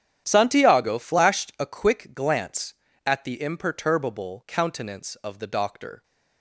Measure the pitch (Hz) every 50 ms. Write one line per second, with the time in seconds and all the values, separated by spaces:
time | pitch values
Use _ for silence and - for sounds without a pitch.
0 | _ _ _ _ _ - - 208 233 247 - 285 277 240 156 127 117 110 107 123
1 | - - 165 170 165 190 196 - - - _ - 143 - - - - 202 - -
2 | - - 131 135 135 151 151 120 95 92 - - - - _ _ _ _ _ _
3 | _ 135 139 - _ 131 123 117 147 147 165 170 - 175 156 - - 156 165 160
4 | 139 123 107 107 95 92 92 - _ - - - 170 165 - - 120 104 101 92
5 | - - - _ - 107 98 104 110 98 - 107 101 101 _ - - 110 - 123
6 | _ _ _ _ _ _ _ _